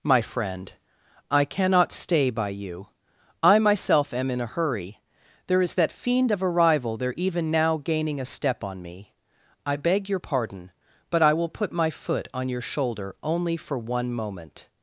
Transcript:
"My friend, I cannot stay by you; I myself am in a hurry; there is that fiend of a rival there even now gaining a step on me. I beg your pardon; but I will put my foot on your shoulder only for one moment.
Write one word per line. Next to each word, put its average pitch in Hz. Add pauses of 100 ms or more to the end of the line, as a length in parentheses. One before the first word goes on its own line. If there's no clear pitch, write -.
"My 131
friend, 95 (580)
I 147
cannot 185
stay 143
by 110
you; 98 (560)
I 190
myself 202
am 131
in 123
a 117
hurry; 113 (460)
there 185
is 175
that 165
fiend 247
of 190
a 185
rival 156
there 127
even 165
now 160
gaining 156
a 127
step -
on 98
me. 90 (500)
I 143
beg 185
your 196
pardon; 104 (400)
but 165
I 151
will 170
put -
my 165
foot -
on 127
your 123
shoulder 113
only 170
for 143
one 123
moment. 98 (140)